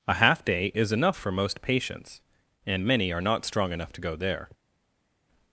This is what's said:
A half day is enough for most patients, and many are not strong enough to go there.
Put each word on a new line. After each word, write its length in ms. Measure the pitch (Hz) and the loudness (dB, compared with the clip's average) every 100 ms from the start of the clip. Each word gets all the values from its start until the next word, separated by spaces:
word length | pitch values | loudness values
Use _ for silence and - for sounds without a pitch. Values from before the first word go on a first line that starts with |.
| - | 0
A 80 | |
half 280 | 90 113 165 | 4 6 4
day 280 | - 90 98 | 0 0 0
is 180 | 107 107 | 0 0
enough 240 | 107 175 | 2 0
for 160 | - 104 | 0 -4
most 300 | 92 101 - | 0 -2 -2
patients, 600 | - 131 - - - - _ _ _ _ | -2 -2 -2 -10 -14 -20 _ _ _ _
and 220 | - 95 101 | -4 0 2
many 260 | 127 92 | 2 2
are 80 | 85 | 0
not 240 | 95 113 | 0 0
strong 260 | - 110 95 | 0 -2 0
enough 220 | 85 82 | -2 -6
to 80 | - | -6
go 160 | 87 78 | -6 -2
there. 320 | 95 80 - - _ _ _ _ _ _ _ _ _ | -2 -2 -8 -20 _ _ _ _ _ _ _ _ _